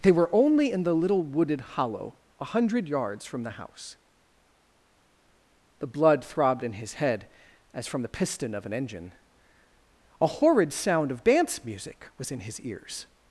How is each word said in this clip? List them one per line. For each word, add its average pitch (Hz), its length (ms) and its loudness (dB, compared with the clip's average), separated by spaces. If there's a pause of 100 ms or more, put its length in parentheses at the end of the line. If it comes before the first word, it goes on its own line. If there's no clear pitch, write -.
They 190 100 8
were 170 200 6
only 294 400 6
in 185 120 -2
the 170 120 2
little 185 260 2
wooded 147 400 0
hollow, 110 540 -4 (240)
a 139 60 -8
hundred 226 420 0
yards 120 380 -4
from 123 180 -8
the 113 80 -8
house. - 460 -16 (1800)
The 147 80 -6
blood 147 360 4
throbbed 131 400 0
in 117 100 -6
his 107 200 -10
head 120 340 -2 (460)
as - 140 -10
from 139 140 -6
the 117 80 -6
piston 143 440 -6
of 101 120 -8
an 104 80 -6
engine. 107 400 -8 (1040)
A 160 80 2
horrid 226 460 4
sound 160 380 -2
of 123 120 -10
dance 302 400 2
music - 540 -14
was - 140 -10
in 123 100 -8
his 107 200 -12
ears. - 460 -12 (240)